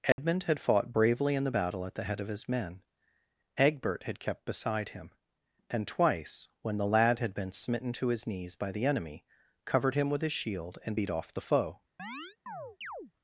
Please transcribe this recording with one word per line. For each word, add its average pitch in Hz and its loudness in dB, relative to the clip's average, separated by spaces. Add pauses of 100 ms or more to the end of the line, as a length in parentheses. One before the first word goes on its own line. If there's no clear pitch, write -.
Edmund 165 2
had 156 2
fought 110 2
bravely 120 4
in 139 0
the 135 -2
battle 92 0
at 92 -8
the 107 -4
head 101 -4
of 101 -4
his 104 -6
men. 95 -4 (760)
Egbert 135 2
had 104 -6
kept - -6
beside 107 -2
him, 87 -12 (580)
and 107 0
twice, 113 0 (120)
when 107 -2
the 101 2
lad 113 6
had 113 -2
been 95 -4
smitten 120 -2
to 127 0
his 120 0
knees 92 -4
by 98 -4
the 107 -2
enemy, 90 -2 (400)
covered 127 2
him 143 2
with 143 0
his 156 -2
shield 90 -4
and 107 -2
beat 101 0
off 80 -4
the - -6
foe. 113 0 (1400)